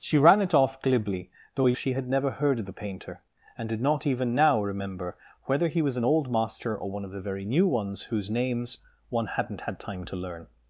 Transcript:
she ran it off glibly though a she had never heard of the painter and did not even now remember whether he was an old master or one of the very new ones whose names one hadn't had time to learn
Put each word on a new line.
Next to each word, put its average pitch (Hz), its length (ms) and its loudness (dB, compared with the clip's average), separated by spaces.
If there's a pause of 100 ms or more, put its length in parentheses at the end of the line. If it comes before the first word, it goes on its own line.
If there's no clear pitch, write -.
she - 140 2
ran 170 240 8
it 185 140 2
off 135 260 2
glibly 101 480 0 (240)
though 131 140 4
a 123 120 4
she 127 220 -2
had 127 140 -4
never 135 240 0
heard 135 260 0
of 104 80 -2
the - 80 -8
painter 92 480 -8 (340)
and 113 140 -6
did 110 100 -2
not 139 240 0
even 123 300 0
now 139 260 4
remember 98 560 -4 (280)
whether 147 240 0
he 151 160 0
was 127 140 0
an 117 80 0
old 139 260 2
master 113 440 -2
or 98 140 -6
one 101 160 -6
of 95 60 -10
the 98 100 -8
very 98 240 -4
new 156 220 2
ones 101 380 -2
whose 101 220 -2
names 120 520 -2 (300)
one 113 180 -2
hadn't 104 340 -4
had 98 160 -6
time 92 280 -8
to - 100 -8
learn 87 320 -6 (220)